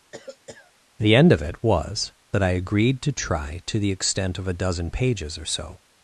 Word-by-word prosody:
The 110 0 +6
end 175 +5 +9
of - - +4
it - - -9
was, 105 -1 0 0.2
that 100 - 0
I 95 - +3
agreed 105 +8 +1
to 145 - -1
try 85 - -5
to 115 - -3
the 100 -1 -1
extent 95 -1 -1
of 95 - -8
a 95 - -2
dozen 90 -2 -4
pages 105 - -3
or - - -14
so. - - -5
95 Hz, 190 wpm, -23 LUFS, 90-110 Hz, 0.2 s, end